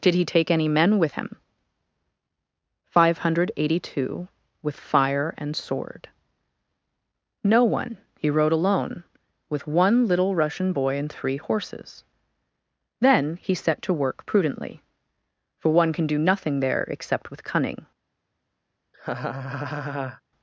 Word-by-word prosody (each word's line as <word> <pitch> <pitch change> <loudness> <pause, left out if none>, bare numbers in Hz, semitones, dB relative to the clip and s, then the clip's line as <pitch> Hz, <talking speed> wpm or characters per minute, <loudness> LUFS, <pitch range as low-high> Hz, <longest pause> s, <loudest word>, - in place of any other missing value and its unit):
Did 180 -2 +4
he 180 0 +3
take 165 -1 +2
any 160 -2 +3
men 165 +7 +4
with 165 -6 +2
him?" - - -7 1.5
Five 165 -1 +5
hundred 170 +1 +1
eighty 150 -3 -1
two 180 +6 -7 0.3
WITH 150 -2 -4
FIRE 140 +3 +1
AND 150 +1 -6
SWORD. - - -6 1.4
"No 230 +4 +6
one, 235 +1 -2 0.2
he 150 - 0
rode 155 +1 +3
alone, 175 0 0 0.5
with 150 0 -5
one 195 +10 +4
little 185 +1 +2
Russian 165 +4 0
boy 135 -3 0
and 150 +1 -4
three 135 - -3
horses." 210 +8 -6 1.0
"Then 180 - +4
he 190 - -1
set 160 -3 -1
to 185 - 0
work 140 -5 -3
prudently, 170 -9 -1 0.8
for 160 -1 +1
one 165 -1 +5
can 160 0 -1
do 150 0 0
nothing 160 -4 +1
there 130 - 0
except - - -5
with - - -15
cunning. - - -2
165 Hz, 125 wpm, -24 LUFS, 150-185 Hz, 1.5 s, No